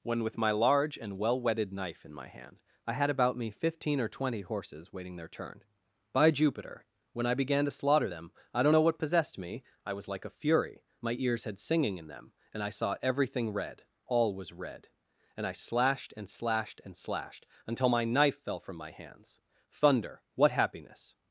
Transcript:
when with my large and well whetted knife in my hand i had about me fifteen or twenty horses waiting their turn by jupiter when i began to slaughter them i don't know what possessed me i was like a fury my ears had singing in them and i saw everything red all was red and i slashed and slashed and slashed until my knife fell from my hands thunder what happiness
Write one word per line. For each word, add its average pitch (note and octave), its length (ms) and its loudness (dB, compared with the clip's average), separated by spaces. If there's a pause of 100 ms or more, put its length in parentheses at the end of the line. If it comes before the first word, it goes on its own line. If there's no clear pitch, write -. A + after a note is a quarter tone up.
when A#2 200 0
with A2 140 -2
my A2 140 4
large C#3 460 2
and G2+ 220 -6
well A#2 200 2
whetted A2 320 0
knife F#2+ 340 -6
in D2+ 80 -14
my C#2 140 -10
hand - 360 -16 (240)
i A#2 60 -2
had C#3+ 180 2
about B2+ 260 2
me A2+ 140 -4
fifteen D3+ 480 -2
or A#2+ 80 0
twenty B2 340 -2
horses F2+ 500 -8
waiting F2+ 240 -8
their E2 120 -10
turn - 360 -12 (480)
by D3+ 200 6
jupiter - 540 -2 (280)
when A#2+ 140 0
i B2 80 2
began C#3 300 2
to C#3+ 60 -2
slaughter C#3+ 380 2
them F2 240 -8 (240)
i A#2+ 80 2
don't D3+ 120 6
know D#3 100 8
what D#3+ 160 4
possessed D#3+ 400 0
me F#2+ 240 -6 (240)
i G2+ 80 -2
was G2+ 140 -8
like G2 160 -6
a G2 60 -8
fury B2+ 520 0 (180)
my A#2 180 0
ears A#2+ 260 0
had G#2 140 -8
singing C#3+ 400 0
in D#2+ 100 -12
them B1 240 -14 (200)
and G#2+ 100 -4
i G#2 80 -2
saw G#2 300 -2
everything B2+ 520 0
red F2 320 -6 (220)
all A#2 280 2
was F#2+ 180 -8
red E2+ 360 -10 (460)
and G#2+ 120 -4
i F#2+ 60 -4
slashed B2+ 640 0
and G#2+ 140 -8
slashed A2 560 -4
and F#2+ 100 -12
slashed - 520 -6 (200)
until A#2 220 2
my A#2 160 2
knife C3+ 320 2
fell F#2+ 240 -6
from - 160 -10
my D#2+ 140 -10
hands - 500 -16 (300)
thunder A#2 500 2 (140)
what C#3+ 160 6
happiness A2+ 680 -4 (140)